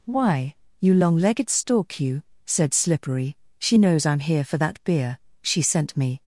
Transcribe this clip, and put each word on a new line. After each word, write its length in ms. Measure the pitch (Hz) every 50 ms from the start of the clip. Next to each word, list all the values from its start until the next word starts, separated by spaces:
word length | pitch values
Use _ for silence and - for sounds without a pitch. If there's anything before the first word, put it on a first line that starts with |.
| _
"Why, 500 | 233 247 269 262 214 156 135 131 139 - _ _ - _ _
you 160 | 185 185 185
long 240 | 185 175 170 170 165
legged 280 | 180 208 233 - 240
stork 520 | - - - - - 247 220 175 _ - -
you!" 240 | 139 131 131 143 - _ - - _
said 280 | - - - 160 139 -
Slippery, 640 | - - 170 165 143 - 139 131 131 131 139 147 _ - - _ _
"she 180 | - - 240
knows 300 | 220 208 185 165 151 -
I'm 140 | 156 147 143
here 240 | 139 160 165 147 139
for 140 | - -
that 220 | 147 156 151 208 - _
beer. 360 | - 180 147 127 123 127 _ _ - - _
She 200 | - - - 185
sent 340 | 139 - - 170 147 - -
me." 240 | 147 135 127 127 139 _ _ _